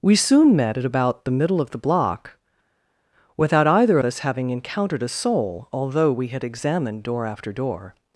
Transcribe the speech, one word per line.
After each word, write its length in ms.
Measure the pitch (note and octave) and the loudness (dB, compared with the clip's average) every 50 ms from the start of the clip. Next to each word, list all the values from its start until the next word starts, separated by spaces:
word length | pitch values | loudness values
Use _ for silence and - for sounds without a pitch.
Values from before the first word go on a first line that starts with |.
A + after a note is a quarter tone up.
| - | 6
"'We 120 | F#3+ G#3 | 4 4
soon 400 | G3 - - C4+ D4 D#4+ D4+ A3 | 4 4 4 6 6 8 8 6
met 220 | D3+ B2 A2 A2 | 6 4 0 -2
at 80 | B2+ B2+ | -2 -4
about 400 | C3 B2 C3 B2+ B2 A#2+ _ _ | -2 0 0 0 0 -2 _ _
the 60 | C3 | -2
middle 300 | B2+ C3 D#3 E3+ F#3+ E3+ | 0 0 0 0 0 -2
of 80 | C#3 - | -2 -4
the 80 | - | -6
block, 600 | A#2+ - C3+ E3+ F3+ C3+ F#2+ E2+ - _ - _ _ _ _ _ _ _ _ _ _ _ _ _ _ _ _ _ _ _ _ _ | -6 -2 0 0 0 0 -2 -4 -6 _ -20 _ _ _ _ _ _ _ _ _ _ _ _ _ _ _ _ _ _ _ _ _
without 300 | - D#3 D3+ E3+ D3+ D3+ | -2 0 2 4 4 4
either 320 | D3+ E3+ G#3 B3 A3 F#3 D3 B2 | 4 4 4 4 4 4 2 2
us 160 | B2 B2 - | 0 -4 -4
having 300 | - C#3+ B2+ C3 B2+ B2+ | -6 -4 -4 -2 -4 -4
encountered 520 | B2 B2 - - - G#3 G3+ F#3+ E3 A#2+ | -4 -6 -8 -8 -6 -4 -4 -4 -4 -4
a 60 | A#2+ | -6
soul, 600 | A#2+ - - - A#3+ A#3+ D#3 A2 F#2+ F2 F2 - _ | -6 -8 -4 -2 0 0 0 -2 -2 -6 -10 -12 _
although 400 | - C3 C3+ C3+ C3 D#3 D#3+ D3+ | -6 -6 -6 -2 0 0 2 2
we 160 | B2+ A#2+ B2+ | 2 0 -4
had 160 | A#2+ B2 C3 B2+ | -6 -6 -6 -8
examined 600 | A#2+ A2+ - - D3 D#3+ F3+ C#3+ A2 G#2+ A2 G#2 | -8 -8 -4 -2 -2 0 0 -2 -4 -6 -8 -6
door 220 | A#2+ A#2+ A#2+ A#2 | -4 -4 -4 -4
after 280 | A2 G#2 - - A2 | -6 -8 -8 -10 -10
door. 420 | G2+ B2+ C3 C3 G2 F2 G2 G#2 - _ _ _ _ | -6 -6 -6 -6 -6 -8 -12 -18 -20 _ _ _ _